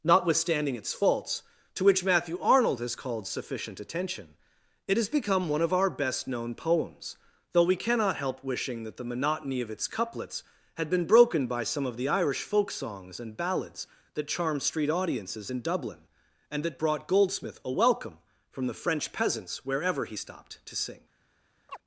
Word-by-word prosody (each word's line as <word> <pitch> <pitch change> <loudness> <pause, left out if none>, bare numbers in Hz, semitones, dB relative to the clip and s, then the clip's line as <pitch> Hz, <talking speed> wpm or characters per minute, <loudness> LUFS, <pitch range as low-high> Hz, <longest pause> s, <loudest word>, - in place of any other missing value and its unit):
Notwithstanding 165 -4 +4
its 110 - -4
faults, - - +1 0.3
to - - -1
which 190 -2 +6
Matthew 175 -2 +2
Arnold 250 - +5
has 120 0 -3
called 115 -6 -5
sufficient - - -5
attention, 110 - -5 0.6
it 195 - +3
has 225 -3 +2
become 200 - +1
one 150 +1 0
of 165 +2 +2
our 190 +1 +4
best 130 -5 -2
known 120 -2 -4
poems, 165 -1 -1 0.4
though 175 - +7
we 185 +2 +4
cannot 220 0 +1
help 130 -1 -4
wishing 125 -3 -3
that 110 - -10
the - - -7
monotony 130 +2 -1
of 120 - -5
its 110 - -2
couplets 230 +1 -4 0.3
had 165 -2 -3
been 180 0 +2
broken 215 - +7
by 120 -1 -2
some 140 +4 -1
of 125 -3 -4
the 130 +3 -1
Irish 150 -6 +2
folk 210 -1 +1
songs 95 -3 -7
and 110 -2 -10
ballads 180 +2 -3 0.3
that 150 -1 -3
charmed 155 -3 -1
street 150 -2 +1
audiences 115 - -2
in 125 0 -3
Dublin, - - -3 0.5
and 150 +1 -3
that 165 -5 -3
brought 155 -1 0
Goldsmith 195 0 +2
a 130 - -2
welcome 130 - +2 0.3
from 130 -1 -3
the - - -4
French 160 -4 -1
peasants - - -2
wherever 140 +7 0
he 110 - -10
stopped 105 - -10
to - - -12
sing. - - -3
155 Hz, 175 wpm, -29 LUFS, 125-180 Hz, 0.6 s, though